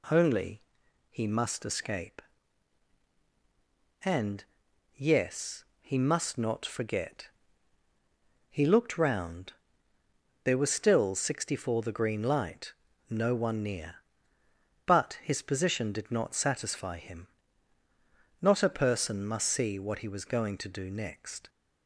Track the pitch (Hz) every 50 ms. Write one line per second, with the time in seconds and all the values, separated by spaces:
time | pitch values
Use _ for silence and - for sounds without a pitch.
0 | - - 156 170 175 160 120 95 - 92 107 - _ _ _ _ _ _ _ _
1 | _ _ _ - 113 107 107 113 120 110 - - - 104 - - - - 113 -
2 | 87 - _ - - _ _ _ _ _ _ _ _ _ _ _ _ _ _ _
3 | _ _ _ _ _ _ _ _ _ _ _ _ _ _ _ _ _ _ _ _
4 | - 190 180 135 107 104 101 98 - _ _ _ _ _ _ _ _ _ _ -
5 | 135 151 156 123 87 80 - - - - - - - _ _ _ _ - 135 131
6 | 127 139 160 170 - - - - 113 110 117 - - - - - 120 110 - 95
7 | 82 - - - - - _ _ _ _ _ _ _ _ _ _ _ _ _ _
8 | _ _ _ _ _ _ _ _ _ _ - - 143 151 196 240 233 - - -
9 | 160 143 120 98 87 82 82 87 92 - - _ _ _ _ _ _ _ _ _
10 | _ _ _ _ _ _ _ _ _ 131 127 127 143 139 - - - 214 202 147
11 | 107 95 95 - - - 151 - - - - - - 131 120 113 113 117 101 -
12 | 113 110 107 107 107 123 147 147 104 80 - - - - - _ _ _ _ _
13 | _ _ 117 110 113 120 123 113 117 113 110 110 104 104 101 85 80 85 - -
14 | _ _ _ _ _ _ _ _ _ _ _ _ _ _ _ _ _ - 180 160
15 | 127 - - - - - 139 - - - 143 131 175 175 - - 117 107 98 107
16 | 104 - 120 113 113 - - - - 143 127 - - 101 - - - 92 87 82
17 | - - 87 82 92 _ _ _ _ _ _ _ _ _ _ _ _ _ _ _
18 | _ _ _ _ _ _ _ _ - 190 202 - - 185 - - 143 127 120 -
19 | - - 107 98 101 104 110 104 - - - - 123 107 101 98 95 104 104 -
20 | - 107 98 98 - - 127 120 113 104 98 - - 101 90 101 92 95 98 107
21 | 107 85 78 _ - - - - - - _ _ _ _ _ _ _